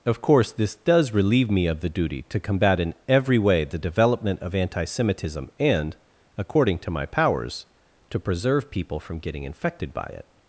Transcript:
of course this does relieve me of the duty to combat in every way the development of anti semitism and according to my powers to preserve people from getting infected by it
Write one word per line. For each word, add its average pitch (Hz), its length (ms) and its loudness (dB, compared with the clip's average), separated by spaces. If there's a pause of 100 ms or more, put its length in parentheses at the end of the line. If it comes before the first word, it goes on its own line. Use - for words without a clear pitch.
of 113 180 -2
course 131 300 4
this 107 240 -2
does 170 360 2
relieve 107 400 2
me 92 160 2
of 80 140 -2
the 87 80 -2
duty 76 340 -4
to - 160 -6
combat 95 400 2
in 82 160 -2 (120)
every 131 300 2
way 95 280 4
the 78 120 -8
development 101 600 0
of 90 160 -6
anti 92 300 -2
semitism 82 760 -4
and 85 360 0 (420)
according 104 420 0
to - 120 -8
my 71 140 -2
powers 73 640 -2 (420)
to 104 100 -4
preserve 107 520 -2
people 80 280 -6
from 80 200 -10
getting 73 240 -8
infected 69 500 -8
by - 180 -8
it - 140 -16 (220)